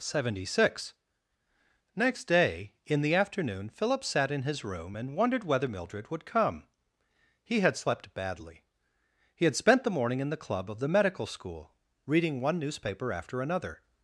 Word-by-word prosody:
Seventy 120 - +2
six - - -8 1.0
Next 240 +3 +1
day, 170 - +3
in 150 -1 +2
the 150 +2 +3
afternoon, 185 - 0
Philip 260 - -1
sat 145 - +1
in 145 -1 -2
his 145 +1 -4
room 95 -1 -8
and 130 +6 -8
wondered 245 +3 +2
whether 140 -3 +1
Mildred 100 +2 -10
would 165 0 -6
come. 225 -2 +1 0.8
He 230 -1 +1
had 175 -6 +4
slept 105 -5 -3
badly. 85 -4 -8 0.7
He - - -1
had 160 - +4
spent 255 +4 +6
the 240 - +1
morning 125 - 0
in 140 - -3
the 160 - -6
club 95 +1 -5
of 105 +1 -10
the 140 - -1
Medical 195 +1 +3
School, 80 -4 -11 0.3
reading 155 -2 +2
one 155 +7 +1
newspaper 135 - -4
after 125 +3 -5
another. 175 +6 -4
145 Hz, 165 wpm, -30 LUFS, -, 1.0 s, spent